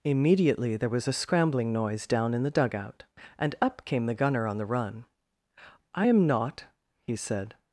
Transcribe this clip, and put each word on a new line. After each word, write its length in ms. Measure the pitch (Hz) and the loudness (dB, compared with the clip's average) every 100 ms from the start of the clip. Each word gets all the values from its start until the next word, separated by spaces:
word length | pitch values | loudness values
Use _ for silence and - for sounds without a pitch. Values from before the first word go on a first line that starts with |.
Immediately 720 | 151 135 147 190 165 110 120 110 | 0 2 4 4 4 2 -2 -2
there 120 | 120 | -2
was 180 | 120 135 | -2 -2
a 60 | |
scrambling 580 | 127 - 175 160 131 117 | -4 0 2 2 0 0
noise 360 | 113 110 107 - | 0 -2 -4 0
down 260 | 120 117 | 0 2
in 100 | 120 | 0
the 80 | 139 | 0
dugout 520 | 151 127 104 101 - - - - - | 2 0 -2 -10 -14 -20 -20 -20 -6
and 180 | 151 - | -4 0
up 240 | 254 - | -4 -4
came 220 | - 131 117 | -4 -2 -2
the 80 | |
gunner 320 | 113 139 131 113 | 0 0 0 -2
on 100 | 104 | -4
the 80 | |
run. 400 | 104 123 107 110 120 _ _ _ _ _ - _ _ | -2 -2 -4 -8 -18 _ _ _ _ _ -20 _ _
"I 140 | - | 0
am 200 | 233 226 | 4 6
not," 400 | 165 120 120 - - _ _ _ | 4 2 -2 -8 -20 _ _ _
he 100 | - | -8
said. 400 | 113 - 104 104 - _ | -6 -4 -6 -6 -14 _